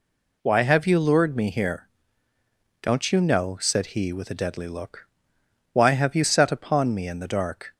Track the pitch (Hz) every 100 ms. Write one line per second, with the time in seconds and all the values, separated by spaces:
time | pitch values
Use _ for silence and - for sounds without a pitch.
0 | _ _ _ _ 123 107 120 156 175 175
1 | 151 156 165 131 104 104 95 85 _ _
2 | _ _ _ _ _ _ _ _ - 123
3 | - 185 175 101 92 92 - 107 95 110
4 | 95 90 90 87 90 90 85 85 87 -
5 | - _ _ _ _ _ _ 123 120 135
6 | 139 165 151 - 143 135 - 151 131 104
7 | 90 87 90 101 90 82 -